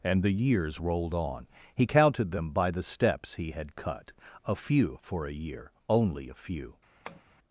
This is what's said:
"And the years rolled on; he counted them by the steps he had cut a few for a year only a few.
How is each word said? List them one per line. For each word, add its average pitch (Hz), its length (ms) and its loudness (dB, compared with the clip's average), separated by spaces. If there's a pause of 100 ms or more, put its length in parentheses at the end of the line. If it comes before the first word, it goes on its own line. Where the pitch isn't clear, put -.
"And 92 200 2
the 101 80 4
years 98 480 0
rolled 85 340 -2
on; 71 340 -4 (280)
he 127 100 4
counted 139 480 4
them 82 200 -4
by 90 200 2
the 87 120 -4
steps - 520 0
he 80 160 -6
had 76 240 -10
cut - 380 -8 (320)
a 104 100 0
few 131 480 0
for 82 240 -6
a 73 80 -6
year 76 380 -10 (180)
only 87 400 2
a 60 60 -14
few. 71 420 -8 (760)